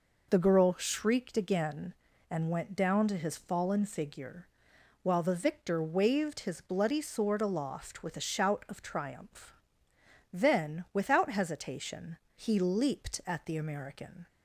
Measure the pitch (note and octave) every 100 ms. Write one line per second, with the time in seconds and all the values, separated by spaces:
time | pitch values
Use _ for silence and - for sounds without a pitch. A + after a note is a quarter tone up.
0 | _ _ _ G3 F#3+ F#3+ F3+ F3+ - -
1 | G#3+ B3+ - - F#3 F#3 D#3 C#3+ F3+ -
2 | _ _ _ E3 D#3+ E3+ - F#3 F#3 G3+
3 | G#3+ F#3+ D#3 - - F3 F3+ G3+ G3+ -
4 | D3 D3 B2+ F3 - _ _ _ _ _
5 | F#3 F3 E3+ F3 C#4 D#4+ - E3 D#3+ F3
6 | G#3+ C#4 D4+ - - E3 _ F#3 G#3+ D4+
7 | D4 - G#3 G#3 G#3+ F3 C#3 - - -
8 | E3 D#3 - - F#3+ G#3 - G3+ - E3+
9 | C#3+ B2+ - - - _ _ _ _ _
10 | _ - _ F3 C4 A#3 D3+ D#3+ F3+ G3
11 | G3 C#4+ E4+ G#3 E3+ D3+ - C3+ - -
12 | E3+ E3 _ _ - G#3 F3+ G3 C#4 G3
13 | - - - E3+ - D#3+ D#3 C#3+ C3+ -
14 | - - E3+ _